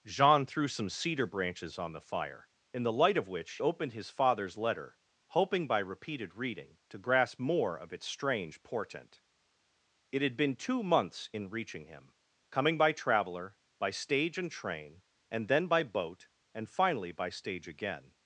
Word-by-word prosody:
Jean 140 0 +7
threw 145 +2 0
some 110 -6 -3
cedar 160 - 0
branches 90 -4 -4
on 85 -3 -5
the 75 - -11
fire, - - -6 0.3
in 125 - -3
the 115 -1 +1
light - - +6
of - - +1
which - - -7
opened 160 -5 0
his 110 -3 -10
father's 115 -9 +2
letter, 115 +1 -3 0.3
hoping 185 0 +2
by 110 -5 +3
repeated 100 - -7
reading 115 - -6
to - - -13
grasp 125 +3 +3
more 160 +7 +1
of - - -14
its - - -10
strange - - -2
portent. - - -8 0.9
It 135 +1 0
had 135 -4 +2
been 140 -2 +2
two 255 - -2
months 170 -3 +2
in 105 -3 -7
reaching 110 -8 -7
him, 70 -4 -20 0.4
coming 155 +5 +3
by 155 0 +7
traveler, 95 - 0 0.2
by - - 0
stage 150 +4 +1
and 175 -3 -3
train, 75 - -8 0.3
and 115 -1 -3
then 150 +7 +4
by 165 -1 +5
boat, - - -5 0.3
and 110 0 -8
finally 175 - +2
by - - -4
stage 90 -4 -7
again. - - -7
120 Hz, 170 wpm, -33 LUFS, 95-155 Hz, 0.9 s, Jean